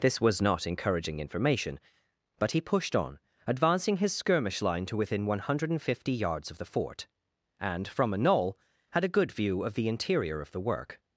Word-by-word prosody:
This 130 -1 +4
was 110 -4 +4
not 95 -4 +3
encouraging 85 -3 -1
information, 75 -2 0 0.6
but 105 +1 +1
he 160 - +2
pushed 195 0 0
on, 70 -5 -1 0.3
advancing 175 - +3
his 200 -1 +2
skirmish 155 - +2
line 85 +2 0
to 100 - -6
within 105 -1 0
one 105 -1 0
hundred 150 +6 -1
fifty 130 0 -1
yards 85 - -2
of - - -16
the - - -9
fort, - - -4 0.5
and 95 0 -3
from 115 -1 +1
a - - -3
knoll 95 -4 +4 0.4
had 170 +2 +2
a 190 - 0
good 200 -4 +4
view 100 -3 -1
of 115 - -3
the 115 0 0
interior 110 - 0
of 75 - -12
the 90 - -5
work. - - -4
105 Hz, 195 wpm, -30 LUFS, 90-150 Hz, 0.6 s, This